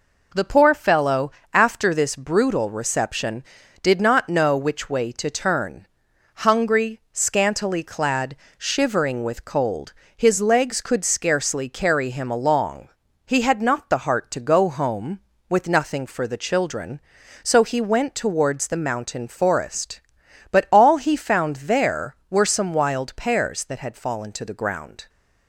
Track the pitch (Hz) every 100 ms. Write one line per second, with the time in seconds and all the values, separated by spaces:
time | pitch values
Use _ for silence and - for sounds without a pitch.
0 | _ _ _ 185 190 277 294 294 - 160
1 | 143 131 147 - _ 185 233 - 202 156
2 | 143 - 135 180 262 180 107 107 120 147
3 | 113 - 117 113 - - - _ 180 185
4 | 214 262 - 170 151 139 147 147 - 135
5 | 117 - 151 - 196 160 95 67 98 _
6 | _ _ _ - 226 226 226 220 226 220
7 | _ - - 202 202 208 208 180 - -
8 | 147 131 131 139 - _ - - 277 208
9 | 143 123 117 117 - 151 120 85 71 _
10 | _ _ 233 190 208 233 262 - - 240
11 | - - 170 147 - 143 135 - 190 151
12 | 131 127 127 117 139 147 95 69 - _
13 | _ _ _ 254 240 220 233 294 _ 135
14 | - 120 _ 123 120 165 190 135 135 107
15 | 120 196 _ _ _ 180 175 170 - 143
16 | 131 - 120 120 - 180 175 117 87 143
17 | _ _ - - - 240 226 240 208 226
18 | 277 - 220 160 143 143 - 165 147 123
19 | 120 127 117 - 185 156 73 - - -
20 | _ _ _ - - 190 - 202 254 311
21 | 311 302 - 196 156 135 143 254 185 78
22 | 104 _ _ 190 208 - 190 156 143 135
23 | 131 - 240 233 95 - - 131 123 -
24 | 131 113 107 - 110 101 104 87 69 53
25 | - _ _ _